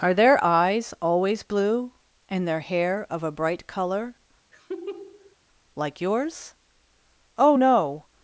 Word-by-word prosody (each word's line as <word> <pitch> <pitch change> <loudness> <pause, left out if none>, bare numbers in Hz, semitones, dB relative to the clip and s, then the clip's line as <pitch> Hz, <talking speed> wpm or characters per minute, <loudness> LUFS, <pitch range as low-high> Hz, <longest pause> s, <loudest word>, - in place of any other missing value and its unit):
"Are 180 +1 +2
their 250 +7 +6
eyes 180 +7 +2
always 185 +6 0
blue, 215 +5 -1 0.4
and 185 -2 -4
their 160 -1 -2
hair 180 +5 -2
of 165 0 -6
a 155 - -4
bright 160 +3 -4
color, 200 +6 -5 1.6
like 150 +3 -7
yours?" 235 - -3 0.8
"Oh 290 +1 +7
no! 225 - +3
185 Hz, 115 wpm, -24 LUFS, 170-225 Hz, 1.6 s, Oh